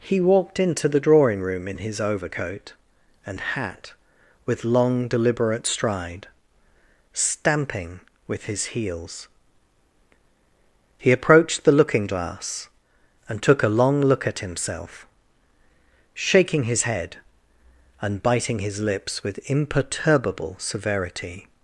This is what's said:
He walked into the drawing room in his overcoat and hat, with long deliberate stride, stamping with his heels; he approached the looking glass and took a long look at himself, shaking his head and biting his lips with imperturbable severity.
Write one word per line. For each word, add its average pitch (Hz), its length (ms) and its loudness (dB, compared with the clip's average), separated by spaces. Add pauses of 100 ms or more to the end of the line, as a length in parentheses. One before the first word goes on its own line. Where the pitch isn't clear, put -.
He 196 180 0
walked 185 400 4
into 165 300 0
the 143 100 2
drawing 139 420 6
room 92 260 -4
in 98 100 -8
his 104 240 -8
overcoat 101 720 -6 (520)
and 95 140 -8
hat, - 540 -8 (540)
with 120 180 -4
long 123 420 2
deliberate 117 600 0
stride, 92 640 -4 (880)
stamping 113 880 -2 (260)
with 107 200 -8
his 104 220 -6
heels; 85 600 -8 (1700)
he 123 140 2
approached 160 540 4
the 151 80 8
looking 143 340 2
glass 90 640 -8 (580)
and 107 160 -8
took 143 180 4
a 107 140 2
long 135 260 4
look 135 240 2
at 113 140 -4
himself, 85 680 -10 (1080)
shaking 180 500 2
his 113 200 -2
head 95 360 -4 (840)
and 101 200 -4
biting 120 360 0
his 101 220 -6
lips 104 440 -4
with 101 220 -6
imperturbable 131 1120 0
severity. 95 880 -6 (160)